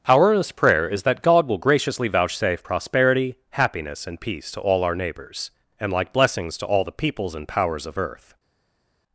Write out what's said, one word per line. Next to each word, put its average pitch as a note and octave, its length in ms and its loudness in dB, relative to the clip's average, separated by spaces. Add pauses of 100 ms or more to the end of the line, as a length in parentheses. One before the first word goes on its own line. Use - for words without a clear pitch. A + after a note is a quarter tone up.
Our D3+ 240 6
earnest G3+ 240 0
prayer E2+ 340 4
is G2 140 -4
that B2+ 180 0
God E3+ 260 4
will G#2 120 -2
graciously C#3 480 0
vouchsafe F2+ 580 0
prosperity, C3 720 0 (160)
happiness D#2 560 -4
and E2+ 140 -10
peace E2 320 -8
to G2+ 80 -10
all F#2+ 240 2
our F2 100 0
neighbors, E2 560 -8 (300)
and G#2 120 -4
like F2+ 200 -2
blessings G#2 460 0
to - 80 -8
all G2 180 2
the - 80 -10
peoples G2 420 -6
and D2+ 140 -10
powers E2 360 -2
of D#2 140 -8
earth. - 360 -8 (800)